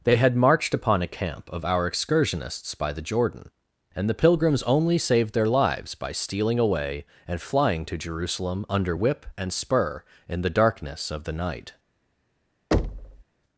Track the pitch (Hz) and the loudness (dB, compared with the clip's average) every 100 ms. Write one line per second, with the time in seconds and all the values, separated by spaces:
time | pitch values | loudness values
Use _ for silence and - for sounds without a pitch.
0 | - 117 131 120 127 160 - - - 98 | 4 4 4 6 4 4 2 0 2 2
1 | 87 - 87 - - 85 80 90 87 - | 0 -4 -6 -6 -10 -6 0 0 0 -4
2 | - 156 143 87 62 - - - 76 76 | 0 2 2 -2 -6 -10 -12 -6 -4 -4
3 | 78 110 117 58 - _ _ _ _ - | -4 -2 -2 -4 -20 _ _ _ _ -4
4 | 104 107 165 170 160 139 - 143 165 170 | -2 4 4 4 2 2 2 2 4 0
5 | - 120 110 117 110 131 110 62 - - | 2 2 2 0 2 2 2 0 -8 -10
6 | 67 - - 98 107 120 113 82 71 71 | -8 -6 -6 -2 0 2 2 2 -2 -6
7 | - _ - 87 - 135 139 82 80 85 | -10 _ -8 -6 -2 2 2 0 -4 -6
8 | 85 82 85 - 90 92 104 98 90 85 | -6 -6 -4 -4 -4 -4 -2 0 0 0
9 | 113 147 - - 95 - - 127 85 67 | 0 -2 -10 -8 -6 -6 0 0 0 -6
10 | _ - - 87 87 82 110 - 71 71 | _ -20 -8 -2 0 4 4 2 -10 -10
11 | - 78 80 78 87 69 - _ _ _ | -8 -6 -6 -4 -4 -6 -12 _ _ _
12 | _ _ _ _ _ _ _ - - - | _ _ _ _ _ _ _ 0 0 -8
13 | - - _ _ _ | -16 -20 _ _ _